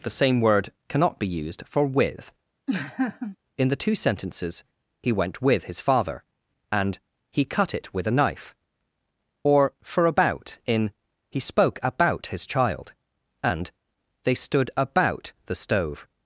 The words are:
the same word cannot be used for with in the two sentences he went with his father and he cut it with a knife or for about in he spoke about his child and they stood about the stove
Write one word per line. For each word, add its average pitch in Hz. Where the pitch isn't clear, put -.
the 113
same 127
word 107
cannot 160
be 104
used 82
for 147
with 131
in 131
the 135
two 214
sentences 92
he 123
went 92
with 123
his -
father 95
and 98
he 143
cut -
it -
with 92
a 107
knife 123
or 143
for 170
about 151
in 110
he 135
spoke -
about 131
his -
child 123
and 87
they 127
stood -
about 135
the 92
stove 82